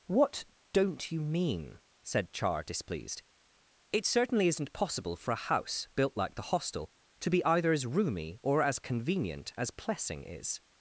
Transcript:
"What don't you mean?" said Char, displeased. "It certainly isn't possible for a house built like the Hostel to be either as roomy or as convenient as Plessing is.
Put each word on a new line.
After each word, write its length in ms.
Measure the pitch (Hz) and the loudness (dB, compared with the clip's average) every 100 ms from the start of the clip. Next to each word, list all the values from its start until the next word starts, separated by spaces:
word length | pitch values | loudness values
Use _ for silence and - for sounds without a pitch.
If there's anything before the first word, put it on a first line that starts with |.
| - | 2
"What 380 | 196 285 - - _ _ | 4 4 2 -14 _ _
don't 380 | 196 196 143 - | 2 2 0 -4
you 100 | 160 | -4
mean?" 580 | 151 165 175 90 67 - _ _ | 0 0 2 0 -6 -14 _ _
said 300 | - 110 90 | -2 -2 -2
Char, 300 | - 98 80 | -2 0 0
displeased. 600 | 80 85 - 82 55 - _ _ _ _ _ _ _ | -4 -8 -6 -6 -6 -12 _ _ _ _ _ _ _
"It 140 | 220 | -2
certainly 420 | - 240 247 226 180 | 2 2 4 4 4
isn't 260 | 156 170 | 2 -4
possible 420 | - 196 - 87 | -2 -2 -2 -4
for 160 | 85 - | -4 -2
a 40 | |
house 520 | 113 - 139 - - - | -4 0 -2 0 -8 -4
built 200 | - 135 | 0 0
like 200 | - 95 | 0 -4
the 80 | - | -4
Hostel 480 | - 175 - 82 76 _ _ _ | -2 -2 -2 -6 -8 _ _ _
to 100 | 180 | 0
be 140 | 180 | 2
either 280 | 160 170 165 | 4 4 4
as 120 | 156 | 2
roomy 540 | 123 156 190 92 80 95 | 2 2 2 0 -4 -4
or 200 | 135 143 | 2 2
as 180 | 139 - | 2 0
convenient 760 | - 120 123 190 101 73 - - | -2 -2 0 0 0 -4 -10 -6
as 140 | 120 | -6
Plessing 520 | - - 208 - 76 | -4 -6 -4 -4 -6
is. 380 | 67 87 - - _ _ | -8 -10 -8 -10 _ _